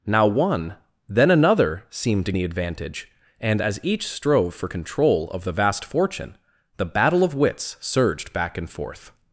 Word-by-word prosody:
Now 110 +1 +4
one, 85 -5 0 0.3
then 120 - +5
another 155 - +4
seemed 105 -7 -1
to 100 - -2
the 95 -1 -1
advantage, 85 -1 -7 0.3
and 110 -1 0
as 105 -2 -2
each 210 +4 -2
strove 115 -12 +1
for 95 - -7
control 85 -2 0
of 95 -1 -8
the 90 - -4
vast 100 +3 +1
fortune, 190 +5 -3 0.4
the - - -2
battle 170 - +3
of 180 - 0
wits 145 +1 -1
surged - - 0
back - - -4
and - - -8
forth. - - -11
105 Hz, 165 wpm, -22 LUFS, 90-150 Hz, 0.4 s, then